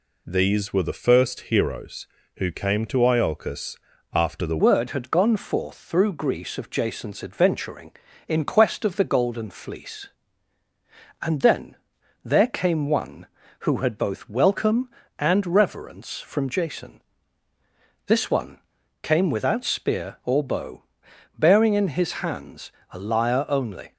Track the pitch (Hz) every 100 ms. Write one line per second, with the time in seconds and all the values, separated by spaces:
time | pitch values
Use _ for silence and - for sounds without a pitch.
0 | _ _ - 92 95 104 101 98 82 -
1 | - 123 131 - - 110 76 62 53 -
2 | - _ _ - 92 - 98 104 110 131
3 | 123 120 92 73 - 71 - - _ _
4 | _ 85 82 - 80 80 214 160 127 135
5 | 123 165 220 214 - 113 73 - - 170
6 | 208 151 151 85 - - 120 - 113 -
7 | 104 101 98 - 185 139 - 73 78 _
8 | _ - - 160 147 - 220 - 208 170
9 | 151 131 123 113 110 - - - - -
10 | - _ _ _ _ _ _ _ _ -
11 | - _ 160 151 240 85 64 - _ _
12 | _ _ 117 147 247 - 180 160 143 147
13 | 65 76 92 _ _ _ - 117 127 107
14 | 107 98 - 107 160 202 214 226 254 -
15 | _ - 151 190 180 185 196 82 69 92
16 | - - - - 135 180 165 - - -
17 | _ _ _ _ _ _ _ _ _ _
18 | - 226 - 117 65 69 _ _ _ _
19 | - 156 185 110 123 233 - - - 104
20 | 87 - - 135 131 95 65 64 _ _
21 | _ - _ - 156 208 220 208 196 139
22 | 175 - 175 92 - - - _ _ 92
23 | 101 113 117 127 147 139 120 80 67